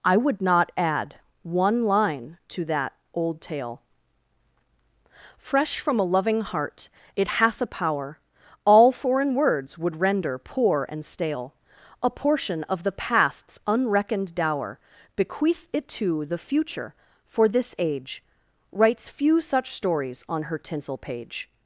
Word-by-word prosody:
I 185 +1 +5
would 235 -3 +1
not 175 -2 +4
add 160 -4 -1 0.3
one 190 +7 +1
line 170 - +1
to 175 - -5
that 150 -5 -2 0.2
old 165 -2 -2
tale 130 -8 -8 1.6
Fresh 275 +2 +1
from 275 -7 0
a 195 - +3
loving 190 +5 +2
heart, 155 -8 -5 0.3
it 195 0 +1
hath 225 +2 +3
a 250 - 0
power 150 -3 -4 0.5
All 220 +4 +10
foreign 265 +1 0
words 150 - +1
would 165 -1 -3
render 190 -8 0
poor 145 - 0
and 155 0 -8
stale, 150 -6 -5 0.5
A 250 - +3
portion 260 - -1
of 185 +2 -4
the 200 - -1
Past's 225 +4 +1
unreckoned 205 -4 +1
dower 155 -4 -2 0.4
Bequeath 325 - 0
it - - -3
to 165 -8 -2
the 170 +3 -4
Future, 310 - -3 0.3
for 225 -1 +4
this 245 +3 0
age 140 -6 -4 0.5
Writes 225 +4 +3
few 310 +3 +3
such 265 -5 0
stories 150 - -2
on 160 -2 -3
her 160 +1 -5
tinsel 145 -3 -6
page. 120 -3 -9
190 Hz, 140 wpm, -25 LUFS, 155-230 Hz, 1.6 s, All